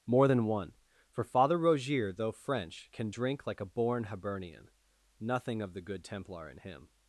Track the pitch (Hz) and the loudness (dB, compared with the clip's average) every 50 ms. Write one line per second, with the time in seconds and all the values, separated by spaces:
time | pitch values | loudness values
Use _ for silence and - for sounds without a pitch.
0 | _ - 120 131 135 135 131 123 113 107 110 104 87 78 - _ _ _ _ _ | _ 4 6 8 8 8 6 4 4 2 0 -2 -2 -6 -12 _ _ _ _ _
1 | _ _ _ - 113 - - 123 131 143 170 175 165 165 160 143 123 131 147 131 | _ _ _ -6 -6 2 4 6 6 6 4 4 4 4 4 4 0 -2 0 0
2 | 110 98 90 92 110 110 107 - - - 139 117 90 82 - - - _ - - | 0 -2 -2 -2 -4 -4 -4 -6 -6 -4 -4 -4 -4 -6 -12 -16 -18 _ -8 -6
3 | 117 107 98 117 123 127 139 139 - 110 101 - 104 92 _ 120 117 120 120 120 | -6 -6 -4 -2 -2 -2 -4 -4 -6 -8 -6 -6 -8 -6 _ 0 0 0 0 -2
4 | 113 95 95 92 92 101 98 98 92 85 76 55 - - _ _ _ _ _ _ | -2 -6 -8 -8 -6 -6 -6 -6 -8 -10 -14 -16 -20 -20 _ _ _ _ _ _
5 | _ _ _ _ 110 113 127 123 - - 117 110 104 95 85 95 85 98 98 92 | _ _ _ _ -4 -2 -2 -2 -2 -4 -4 -4 -4 -6 -8 -12 -8 -8 -10 -10
6 | - - 110 98 92 - 92 85 78 73 - - - 98 85 67 69 _ _ _ | -8 -10 -10 -10 -10 -10 -12 -12 -12 -14 -16 -16 -16 -16 -16 -16 -18 _ _ _
7 | _ | _